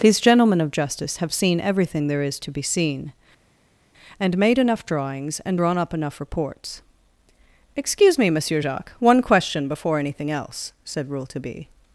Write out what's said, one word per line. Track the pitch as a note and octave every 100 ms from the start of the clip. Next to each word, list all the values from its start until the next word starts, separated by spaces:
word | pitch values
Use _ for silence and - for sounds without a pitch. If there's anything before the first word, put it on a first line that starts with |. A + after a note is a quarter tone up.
These | A3 G3+
gentlemen | A#3+ A#3+ A#3 F3+
of | D#3
justice | - C#3+ - C#3+ -
have | E3
seen | - F#3+ E3+
everything | G3+ G3 E3+ D#3 D3
there | C#3+
is | C#3+ C#3
to | -
be | C#3+
seen, | C3+ - D#3+ C3+ D3 _ _ _ _ _ _ _ _ _ - -
and | F#3+ F3+
made | G#3 B3
enough | A#3+ A3
drawings, | - D3+ C3+ C3+ C#3+ -
and | -
drawn | F3+ E3+ F3+
up | E3
enough | D#3+ D3 -
reports" | C#3+ - C#3+ - - - _ _ _ _ _ _ _ _ _ -
"Excuse | C#4 - G4+ D#4
me, | G3+
Monsieur | D#3 - D#3
Jacques, | C#3+ C3+ - -
one | A#3 B3+
question | B3 G3 - D#3+ C#3
before | D3+ E3+ D#3
anything | C#3+ C#3 D3
else," | D3 - - - _ -
said | D#3 C3+
Rouletabille. | C#3 C3 C#3 B2+ - D3+ _ _